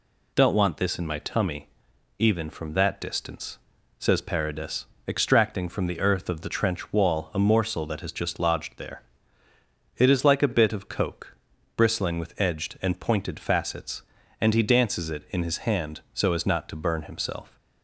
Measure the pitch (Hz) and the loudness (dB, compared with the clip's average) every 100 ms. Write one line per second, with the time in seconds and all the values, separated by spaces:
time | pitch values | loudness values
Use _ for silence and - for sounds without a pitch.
0 | _ _ _ - 131 98 101 78 92 - | _ _ _ 2 4 4 2 0 -4 -2
1 | 80 76 - 113 95 73 - _ _ _ | -4 -4 -4 -2 -2 -4 -12 _ _ _
2 | _ _ 113 87 80 - 80 82 98 - | _ _ 0 2 -6 -6 -4 0 0 0
3 | 87 - - 80 - - _ _ _ _ | -6 -6 -8 -12 -12 -14 _ _ _ _
4 | - 92 - 85 78 76 71 - - _ | 0 0 0 -4 -2 -6 -8 -10 -12 _
5 | - - - 123 107 - 87 - 90 85 | -8 -4 4 4 4 -2 -4 -2 -2 0
6 | 98 95 - 80 85 - 98 90 - 104 | 0 0 -2 -6 -6 -2 -2 -2 -2 2
7 | 95 80 - 95 101 110 104 85 78 76 | 2 0 -2 0 4 4 2 -4 -4 -6
8 | 82 - 85 - 85 82 - - - - | -8 -6 -6 0 0 0 -4 -12 -12 -12
9 | _ _ _ _ _ _ _ _ _ - | _ _ _ _ _ _ _ _ _ 2
10 | 127 131 147 139 131 117 110 104 - - | 4 6 4 4 4 4 4 2 -8 -2
11 | 78 - - _ _ _ _ - 113 - | -4 -4 -20 _ _ _ _ 2 2 2
12 | 92 85 82 - 95 80 - - 92 90 | -2 -2 -4 -2 -2 -2 -8 -4 -2 0
13 | - 107 92 78 - 87 - - - - | 0 0 -2 -8 0 0 0 -10 -12 -14
14 | _ _ _ _ 110 113 107 120 120 - | _ _ _ _ 2 2 4 2 2 -2
15 | 80 76 - 92 85 - - 98 78 78 | -4 -6 -4 -4 -2 -2 -2 -2 -2 -8
16 | _ - 98 85 95 85 - 78 82 80 | _ -2 0 0 0 -2 -2 -4 -2 -2
17 | 78 80 - - - _ _ _ | -6 -10 -8 -8 -14 _ _ _